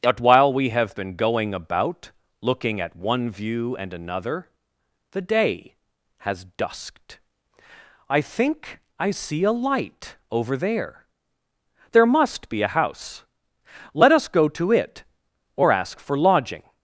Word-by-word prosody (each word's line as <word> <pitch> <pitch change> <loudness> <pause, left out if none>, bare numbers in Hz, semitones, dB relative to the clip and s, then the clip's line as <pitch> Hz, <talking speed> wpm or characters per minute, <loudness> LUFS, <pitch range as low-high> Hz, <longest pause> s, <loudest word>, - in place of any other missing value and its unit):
But 125 0 +2
while 125 +3 +8
we 135 -1 0
have 115 -3 -1
been 95 -2 -8
going 110 +1 0
about 90 -4 -4 0.3
looking 115 -4 -2
at 85 - -7
one 120 +7 -2
view 115 +4 -5
and 95 -1 -10
another, 90 +1 -7 0.6
the 195 - -5
day 220 +4 -1 0.4
has 95 -2 -6
dusked. - - -9 0.9
I 140 +2 +3
think 290 - -3 0.2
I 200 - 0
see 155 -3 -5
a 210 - +4
light 255 +2 -3 0.2
over 120 +4 -2
there. 210 - -4 0.9
There 230 0 +8
must 280 +2 +2
be - - -4
a - - +2
house. - - -3 0.7
Let - - +8
us 315 -4 +5
go 160 -4 +3
to 170 +7 -2
it 235 - +1 0.5
or - - +5
ask - - -1
for 140 - -4
lodging. 175 -5 +3
130 Hz, 140 wpm, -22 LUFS, -, 0.9 s, while